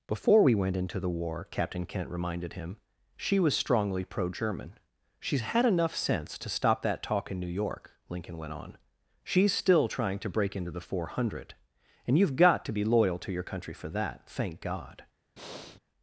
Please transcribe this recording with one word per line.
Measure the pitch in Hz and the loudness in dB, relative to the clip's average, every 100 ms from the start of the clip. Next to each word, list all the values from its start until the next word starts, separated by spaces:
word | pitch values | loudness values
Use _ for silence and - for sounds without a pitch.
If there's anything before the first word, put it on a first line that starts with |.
| - | -4
"Before | 113 - 214 | 0 6 8
we | 160 | 8
went | 107 95 92 | 6 2 0
into | 90 98 | -2 -2
the | 90 | -2
war," | 85 85 80 | -2 -2 -4
Captain | - - 85 90 | -6 -2 -2 -2
Kent | 87 98 82 | -4 -4 -4
reminded | 87 87 87 85 | -4 -4 -4 -6
him, | - 82 101 _ _ _ | -6 -8 -10 _ _ _
"she | - - 196 | -10 0 2
was | 165 | 2
strongly | - - 117 104 92 | 0 0 2 2 -2
pro | 92 - 92 | -4 -2 -2
German." | 92 110 85 73 - _ _ _ _ | -2 -4 -4 -8 -16 _ _ _ _
"She's | - 135 | -4 -2
had | 110 233 | 0 0
enough | 247 175 165 | 2 2 0
sense | - - 98 78 - | -2 -2 -2 -2 -10
to | - | -8
stop | - 120 110 | 0 0 2
that | 110 92 | 0 -4
talk | - 104 - | 0 -2 0
in | 92 | -6
New | |
York," | 87 90 104 - - _ _ | -4 -2 -4 -6 -12 _ _
Lincoln | 90 85 82 | -8 -8 -8
went | 78 | -8
on. | 73 73 - _ _ _ _ | -8 -10 -14 _ _ _ _
"She's | - 180 202 | 0 4 4
still | - - 175 117 | 2 4 4 4
trying | - 107 98 | 0 -2 -2
to | 107 | -2
break | 110 101 | 0 0
into | 98 87 | 0 -4
the | 82 | -6
Four | - 92 | -4 -4
Hundred | 80 - 120 76 - - _ _ _ _ - | -2 -2 -2 -2 -10 -20 _ _ _ _ 2
and | 147 | 4
you've | 185 | 4
got | 131 175 113 | 6 6 6
to | - | -2
be | 104 | -2
loyal | 104 117 101 87 | 4 4 4 0
to | - | -4
your | 90 | -4
country | 87 92 85 | -4 -6 -6
for | 76 80 | -8 -6
that, | 98 92 - - | -4 -4 -6 -10
thank | - 104 82 | -4 -4 -4
God!" | 92 90 71 - - _ _ - - - - - _ _ | -6 -6 -8 -16 -20 _ _ -20 -14 -14 -16 -20 _ _